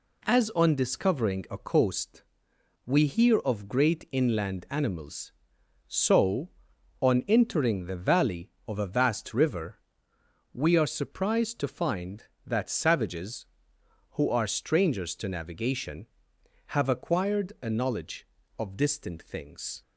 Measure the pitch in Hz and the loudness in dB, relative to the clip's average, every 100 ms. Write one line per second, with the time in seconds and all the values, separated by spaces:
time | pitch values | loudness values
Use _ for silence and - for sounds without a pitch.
0 | _ _ - 247 220 165 165 135 127 - | _ _ 2 2 2 2 4 4 0 0
1 | 190 147 107 95 - 104 - 160 107 - | 0 2 0 0 -6 -10 0 2 2 0
2 | - - _ _ _ _ _ _ - 143 | -8 -14 _ _ _ _ _ _ 0 2
3 | 151 214 240 220 139 104 101 123 156 170 | 4 4 4 4 2 -2 -2 2 2 0
4 | - 131 127 110 98 95 - 143 135 85 | -4 0 0 0 -2 -6 -6 -4 -2 -4
5 | 73 - - _ _ _ _ _ _ - | -8 -14 -16 _ _ _ _ _ _ -2
6 | - 185 95 107 175 _ _ _ _ _ | 4 4 4 0 -6 _ _ _ _ _
7 | 131 123 - 233 233 156 123 98 87 90 | 2 2 4 4 4 2 0 0 -4 -4
8 | 101 180 131 87 90 _ - 101 98 110 | 0 2 2 -2 -10 _ -8 -4 -2 2
9 | 127 107 - 113 151 92 80 - _ _ | 0 0 -6 0 0 0 -8 -12 _ _
10 | _ _ _ _ _ - 156 170 151 - | _ _ _ _ _ -2 2 4 2 -2
11 | 143 - 196 226 233 - 135 - 165 98 | -6 -4 -2 0 -2 -4 -6 -2 -2 -2
12 | 87 104 - _ - 113 - - 160 165 | -6 -10 -16 _ -4 -4 -2 0 2 2
13 | 101 85 98 - - _ _ _ _ _ | 0 -4 -8 -12 -18 _ _ _ _ _
14 | _ - 147 120 107 - - 160 190 104 | _ -2 0 2 0 -4 0 2 2 0
15 | 85 - 101 90 80 82 117 131 - 76 | -6 -6 -4 -4 -6 -4 -4 -4 -6 -10
16 | 117 _ _ _ _ _ - 147 131 123 | -14 _ _ _ _ _ -4 -2 0 -2
17 | - 170 196 208 185 - 117 110 127 104 | 0 0 0 -2 -4 -8 -4 -2 -2 -4
18 | 80 - _ _ _ - 104 98 143 - | -6 -14 _ _ _ -8 -8 -2 -2 -2
19 | - 82 - 85 71 87 - - _ | -8 -10 -10 -10 -10 -14 -12 -14 _